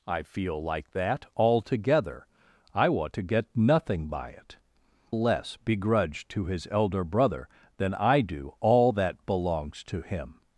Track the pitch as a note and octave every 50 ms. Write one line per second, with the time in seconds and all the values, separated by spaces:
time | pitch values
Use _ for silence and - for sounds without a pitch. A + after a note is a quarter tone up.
0 | _ - F2 E2 D#2 _ - G2+ F#2+ F2+ D#2+ D#2 D#2 D#2+ D#2+ D#2+ - _ _ F#2+
1 | F#2 G2+ C3 - - _ _ - A2 A#2 A#2 A#2 - - C3+ A2+ G2+ B2+ D3+ D#3
2 | G#2+ E2 B1 - - _ _ _ _ _ _ _ _ _ - G2 B2+ F3+ D#3 F#2+
3 | D2+ D2+ - - F#2+ F2 A2 A2+ A2+ _ _ A#2 A2 B2 D3+ D#3+ - - G2+ E2
4 | D#2 D2+ D2 C#2 C2 B1 - - _ - - _ _ _ _ _ _ _ _ _
5 | _ _ - A2 A2+ A#2+ G#2 C#2 - - - - _ - A2+ G2+ F#2 G#2+ A2+ A2
6 | F#2 E2 D2+ - - _ - A2 F#2 D#2+ F#2+ E2+ - - G#2 G#2 G#2+ G2+ F2+ F#2+
7 | F2+ D#2 F2+ A2+ C3+ B2 E2 C2 - _ _ _ _ _ _ - G2 F#2+ G2 G#2
8 | G#2 A#2 C#3 D3 A#2 E2+ D#2 C#2+ C#2 C#2 - _ - A2 A#2+ B2 A#2+ B2 A#2 G2+
9 | F#2+ F2 D2 _ _ - G2 F2+ F2 F2 E2 D#2 D2+ D2 - - - - - F2
10 | - - F#2+ E2+ C#2+ B1+ C2 _ _ _ _